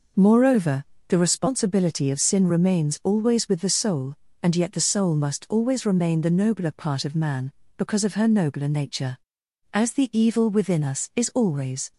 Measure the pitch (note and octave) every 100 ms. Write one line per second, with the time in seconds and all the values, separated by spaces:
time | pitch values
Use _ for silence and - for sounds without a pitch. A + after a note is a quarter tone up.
0 | _ - G3 A#3 C4 A#3+ E3 C3+ - -
1 | _ F3+ F3 - C4 C4 G#3 G3 F3+ -
2 | C#3 C#3 - G3 F3+ E3+ F#3 F3+ D3 D3
3 | F#3+ G#3+ A3+ A#3 - F#3 G3 - A3+ D#3
4 | C3 D3 - _ F3+ E3+ E3+ E3 - G#3
5 | F#3 D3+ D3 C#3+ - A3 A#3 C4 G#3+ F#3
6 | E3+ D#3+ E3 F3 G#3+ G#3 E3 - D#3 C#3
7 | D3+ D#3+ D#3 C3 C3+ _ - - - G#3+
8 | G3+ F#3+ A3 G#3 D#3 C#3 C#3+ D3 C#3 -
9 | C3 B2+ _ _ _ _ _ - A#3 -
10 | C4 A3 A3+ A3+ A3+ G3+ F#3 E3+ C#3 C3+
11 | - - A#3+ C4 G#3 C#3+ C3 C3 -